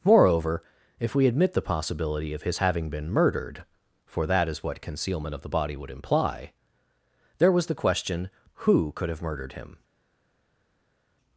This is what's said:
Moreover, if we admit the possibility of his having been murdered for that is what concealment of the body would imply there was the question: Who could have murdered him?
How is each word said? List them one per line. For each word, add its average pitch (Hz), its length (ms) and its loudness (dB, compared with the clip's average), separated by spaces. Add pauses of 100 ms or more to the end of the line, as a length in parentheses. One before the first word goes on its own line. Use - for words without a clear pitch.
Moreover, 87 600 6 (360)
if 117 160 -4
we 135 120 6
admit 151 260 2
the - 80 2
possibility 78 720 -2
of 76 100 -8
his 85 160 -2
having 85 320 0
been 76 220 -6
murdered 101 540 -2 (400)
for 80 200 -4
that 87 240 0
is 78 140 -8
what 73 180 -6
concealment 76 540 -6
of 71 80 -12
the 76 60 -12
body 76 280 -2
would 69 140 -12
imply 67 600 -4 (880)
there 180 120 6
was 175 160 0
the 147 80 -2
question: 90 540 -2 (360)
Who 101 260 4
could 82 180 -4
have 78 120 -6
murdered 73 320 -8
him? - 240 -14 (1600)